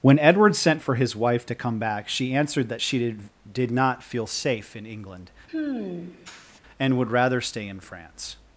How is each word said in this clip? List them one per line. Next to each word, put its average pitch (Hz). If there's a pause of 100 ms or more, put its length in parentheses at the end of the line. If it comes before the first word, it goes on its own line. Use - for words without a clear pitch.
When 135
Edward 180
sent 156
for 131
his 117
wife 120
to -
come 117
back, 107
she 127
answered 143
that 113
she -
did 110 (240)
did 123
not 127
feel 113
safe 117
in 107
England, 95 (1500)
and 131
would 120
rather 123
stay 107
in 98
France. - (180)